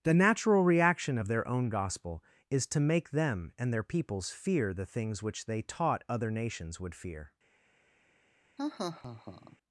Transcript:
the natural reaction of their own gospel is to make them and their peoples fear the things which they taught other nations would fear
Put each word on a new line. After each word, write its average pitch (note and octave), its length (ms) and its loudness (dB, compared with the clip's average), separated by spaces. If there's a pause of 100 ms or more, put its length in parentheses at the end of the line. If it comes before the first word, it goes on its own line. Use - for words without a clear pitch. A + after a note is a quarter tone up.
the D#3+ 120 4
natural G3+ 480 6
reaction E3+ 560 4
of G#2 100 -2
their A2+ 180 0
own B2 220 0
gospel F#2+ 560 -4 (260)
is C3+ 180 0
to D#3 120 -2
make D#3+ 300 2
them A#2 480 -2
and A#2+ 160 -2
their A2 100 0
peoples G#2 480 -4
fear B2+ 420 0
the F#2 120 -4
things A2 360 -4
which G#2+ 220 -6
they A2 180 -4
taught - 460 -4
other A#2 240 -2
nations A2 480 -6
would F2+ 160 -8
fear D#2 380 -12 (2500)